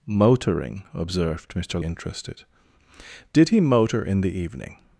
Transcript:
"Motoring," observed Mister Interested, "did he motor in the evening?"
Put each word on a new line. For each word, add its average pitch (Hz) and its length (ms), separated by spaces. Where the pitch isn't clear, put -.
"Motoring," 101 720
observed 85 600
Mister 90 280
Interested, - 640
"did 165 160
he 226 100
motor 120 420
in 98 200
the 92 100
evening?" 85 480